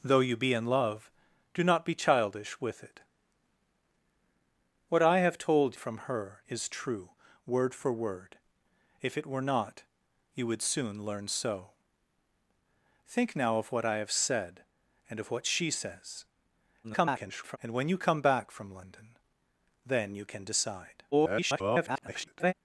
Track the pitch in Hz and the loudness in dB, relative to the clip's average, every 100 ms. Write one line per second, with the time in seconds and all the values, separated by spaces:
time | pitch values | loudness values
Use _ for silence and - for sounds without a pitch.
0 | 131 135 131 117 131 117 117 131 117 107 | 4 4 4 0 0 0 2 0 0 -4
1 | - _ _ _ _ - 175 165 - 165 | -14 _ _ _ _ 0 4 4 0 0
2 | - 135 104 104 104 - 113 - - - | 4 6 4 -2 -12 -6 -6 -6 -16 -20
3 | _ _ _ _ _ _ _ _ _ _ | _ _ _ _ _ _ _ _ _ _
4 | _ _ _ _ _ _ _ _ _ 165 | _ _ _ _ _ _ _ _ _ 6
5 | 160 185 180 165 - 151 135 - 127 110 | 6 6 4 2 4 4 4 0 -10 -8
6 | - 120 98 104 _ 120 - - - 107 | -6 -6 -6 -14 _ -8 -8 -8 -4 -6
7 | 90 _ _ _ - 123 127 - 139 117 | -6 _ _ _ -2 0 0 0 -4 -2
8 | 113 92 95 - _ _ _ _ _ _ | -4 -6 -12 -20 _ _ _ _ _ _
9 | 131 - 139 135 135 127 101 - _ _ | -6 -6 -6 -4 0 0 -2 -10 _ _
10 | _ _ _ - 117 113 - - 117 104 | _ _ _ -6 -2 -2 -2 -2 -4 -6
11 | 104 104 101 - 123 98 95 _ _ _ | -8 -6 -6 -4 -2 -4 -8 _ _ _
12 | _ _ _ _ _ _ _ _ _ _ | _ _ _ _ _ _ _ _ _ _
13 | _ - 240 156 120 113 110 120 113 107 | _ -2 -2 2 2 2 0 -2 0 -2
14 | 104 - - 123 87 92 _ _ _ _ | -2 -2 0 -2 -2 -14 _ _ _ _
15 | _ 110 107 120 - - 165 - 101 92 | _ -10 -6 -4 -2 -2 -2 -4 -8 -12
16 | - - - _ _ _ _ _ 113 107 | -16 -16 -18 _ _ _ _ _ -6 0
17 | 165 135 98 - - - 120 120 147 185 | 2 0 -6 -12 -12 -10 -4 -2 0 0
18 | - 156 139 127 101 - 98 95 92 - | 2 4 4 4 0 -14 -14 -14 -18 -20
19 | 110 117 _ _ _ _ _ _ 120 127 | -20 _ _ _ _ _ _ _ 0 0
20 | 104 101 101 104 95 107 - 95 - - | 0 -6 -10 -10 -4 -2 -2 -6 -14 -20
21 | _ 143 156 101 - 135 98 117 120 131 | _ 4 4 2 0 0 2 2 0 -6
22 | - - - - 180 185 | -6 -10 -12 0 0 2